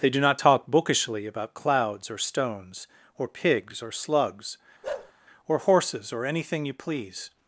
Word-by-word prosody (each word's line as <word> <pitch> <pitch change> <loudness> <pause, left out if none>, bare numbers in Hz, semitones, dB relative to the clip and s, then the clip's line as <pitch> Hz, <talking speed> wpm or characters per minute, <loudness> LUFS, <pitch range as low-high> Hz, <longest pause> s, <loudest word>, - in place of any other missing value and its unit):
They 135 - +5
do 135 +1 0
not 140 0 +4
talk 140 -3 +6
bookishly 130 -9 +2
about 110 0 -8
clouds 115 -8 0
or 115 - -9
stones, 100 -8 -4 0.3
or - - -4
pigs - - -1
or - - -10
slugs, - - -1 0.9
or 155 -1 +2
horses 175 - +3
or 120 +1 -4
anything 155 +1 -3
you 140 - -5
please. 130 - -8
135 Hz, 150 wpm, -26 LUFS, 110-150 Hz, 0.9 s, talk